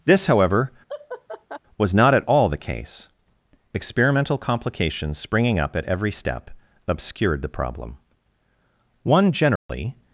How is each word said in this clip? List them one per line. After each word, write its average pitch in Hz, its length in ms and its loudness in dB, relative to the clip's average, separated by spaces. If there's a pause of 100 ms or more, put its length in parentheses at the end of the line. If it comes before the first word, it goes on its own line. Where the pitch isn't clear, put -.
This, 185 200 6
however, 104 460 2 (1080)
was 92 160 2
not 123 200 6
at 113 120 2
all 127 220 2
the 73 100 -2
case. - 520 -12 (640)
Experimental 139 640 0
complications 85 800 -4
springing 110 420 0
up 71 160 -2
at 82 100 -4
every 101 260 -2
step - 380 -8 (380)
obscured 82 540 -2
the 71 60 -8
problem. 62 500 -8 (1040)
One 175 280 4
generally 113 640 -2 (180)